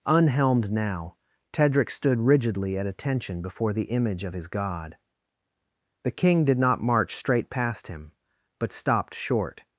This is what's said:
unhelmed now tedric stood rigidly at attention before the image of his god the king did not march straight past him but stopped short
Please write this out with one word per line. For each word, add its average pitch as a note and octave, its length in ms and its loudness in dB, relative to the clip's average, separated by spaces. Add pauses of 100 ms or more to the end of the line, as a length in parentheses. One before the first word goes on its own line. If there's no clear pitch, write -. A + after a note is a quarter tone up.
unhelmed C3 640 4
now G2 440 -4 (360)
tedric C#3+ 380 2
stood B2+ 300 0
rigidly A2+ 580 2
at G2 100 -2
attention G2+ 540 -6
before G2+ 320 -2
the G#2+ 100 -2
image A2 400 -2
of F#2 100 -6
his F2 160 -8
god F2+ 480 -6 (1080)
the B2 80 0
king F3 320 2
did C3+ 140 4
not B2+ 220 2
march A#2+ 340 0
straight A#2+ 360 -2
past A#2+ 380 -6
him D#2 240 -14 (460)
but A2+ 140 -4
stopped - 420 -2
short - 500 -4 (160)